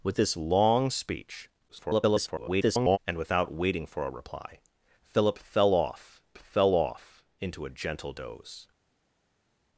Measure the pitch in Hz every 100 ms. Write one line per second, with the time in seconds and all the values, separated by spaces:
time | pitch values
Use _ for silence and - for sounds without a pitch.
0 | - - 104 87 80 92 110 117 131 -
1 | - 71 - - - _ _ - - 107
2 | 107 107 - - - 95 110 - 123 98
3 | - 85 80 90 90 78 92 85 76 -
4 | 69 62 - - - - _ _ _ _
5 | _ 113 107 - - 107 101 90 69 -
6 | - - _ - - 101 98 90 71 -
7 | - - _ _ 95 - 69 65 82 78
8 | 73 73 62 60 - - - _ _ _
9 | _ _ _ _ _ _ _